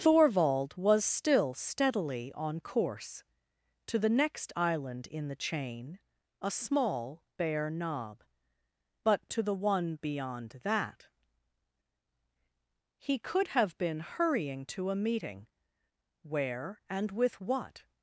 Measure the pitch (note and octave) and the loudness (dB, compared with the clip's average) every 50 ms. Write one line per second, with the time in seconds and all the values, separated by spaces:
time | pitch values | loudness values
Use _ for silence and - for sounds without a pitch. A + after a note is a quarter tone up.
0 | - D#4+ D#4 D#4+ D#4 C#4 G3+ F#3 E3 C#3+ C3+ C3+ C#3 C#3 - F3+ F#3 G#3 G#3+ G#3+ | 8 8 8 8 8 8 6 4 4 4 4 2 0 -2 -6 0 4 6 6 6
1 | G#3 - - - - D4+ D4 A3+ D#3+ C3 B2+ - - - - - C4+ C4+ A#3+ A3 | 4 0 -2 -2 2 4 4 4 4 2 -2 -6 -10 -10 -2 0 0 2 2 0
2 | E3 D3 C3 A#2+ A#2+ C3+ - - D#3 D#3 D3+ E3 _ - - B3 F#3 C3+ G#2+ A2 | -2 0 -2 -4 -6 -8 -8 -6 -4 -4 -4 -4 _ 0 2 2 2 2 -2 -6
3 | - - - - _ _ _ _ _ _ _ _ _ _ _ _ _ - - G#3+ | -12 -14 -14 -16 _ _ _ _ _ _ _ _ _ _ _ _ _ -2 0 2
4 | F#3+ A3 A3+ B3 D4 D#4 - - - - - F3 F3 E3+ E3 D#3 C3+ C3 B2 B2 | 2 4 4 4 2 2 -2 -8 -12 -8 -2 0 0 2 2 0 -2 -6 -8 -8
5 | B2 - - D#3 D3+ C#3+ C#3 _ - - D#3+ D3 C#3 B2 A#2 A#2 A#2+ C#3 F3 - | -10 -8 -6 -6 -4 -4 -6 _ -6 -4 -4 -4 -4 -4 -8 -10 -10 -12 -14 -16
6 | _ _ _ _ _ _ _ _ - G3 - - - - C#4 C#4+ B3+ G#3 C#3+ B2 | _ _ _ _ _ _ _ _ -6 -4 -4 -4 -4 0 0 2 2 2 0 -2
7 | A#2 B2+ D3+ - _ _ _ - E3+ D#3+ D3+ D3+ D3+ D#3 D#3+ E3 F3 E3 D3+ C3 | -4 -6 -10 -14 _ _ _ -2 -2 0 0 -2 -2 -2 -4 -4 -4 -4 -4 -4
8 | A#2 G#2+ G#2+ _ _ _ _ _ _ _ _ _ _ _ _ _ _ _ _ _ | -6 -8 -12 _ _ _ _ _ _ _ _ _ _ _ _ _ _ _ _ _
9 | _ A3 G#3 - _ _ - A#3 G3+ G#3 G3+ F#3 G3 G#3 G3+ F#3 F3 E3 D#3+ D3 | _ 4 4 4 _ _ -4 -2 0 0 -2 0 0 2 2 2 0 -2 -4 -4
10 | - D3+ D3 C#3+ C3+ C3 B2 A#2+ A#2 A2 - C3 _ G3 A3 G#3+ C#3+ G2+ - _ | -4 -4 -4 -2 -4 -4 -6 -8 -8 -12 -14 -8 _ -2 0 0 -2 -4 -8 _
11 | - _ _ _ _ _ _ _ _ _ _ _ _ _ _ _ _ _ _ _ | -20 _ _ _ _ _ _ _ _ _ _ _ _ _ _ _ _ _ _ _
12 | _ _ _ _ _ _ _ _ _ _ _ _ _ _ _ _ _ _ _ _ | _ _ _ _ _ _ _ _ _ _ _ _ _ _ _ _ _ _ _ _
13 | - - C#4 A#3+ - - - F#4+ G4 - - C4 A3 F3+ - _ F#3 E3+ D#3 D#3 | -4 -4 -4 -2 -4 -2 -2 -2 -2 2 2 2 2 2 0 _ -2 -2 -2 -4
14 | E3 - - - E4+ E4 D4+ G#3+ D#3 C#3 C3+ C3+ C3+ - - - F#3 F#3+ G3 G3 | -8 -10 -2 0 0 2 2 0 -2 -4 -6 -8 -8 -10 -8 -4 -4 -2 -2 -2
15 | G#3 A3 A#3+ A#3 F3+ A#2+ F#2+ G2 G#2 _ _ _ _ _ _ _ _ _ _ _ | -2 -2 -2 -2 -4 -8 -10 -12 -16 _ _ _ _ _ _ _ _ _ _ _
16 | _ _ _ _ _ D3 D3+ D3 C#3 C3 A#2+ B2 C3+ F3 G#3+ _ _ _ F#3+ G3 | _ _ _ _ _ -4 -2 -2 -2 -2 -2 -6 -6 -8 -10 _ _ _ -4 -2
17 | G#3 G#3 G3 G#3+ B3 B3 - - F#3+ F#3+ C4 C4 - E2+ _ - - _ _ _ | -2 -2 0 0 0 0 0 -6 -4 -4 -2 -2 -4 -8 _ -20 -20 _ _ _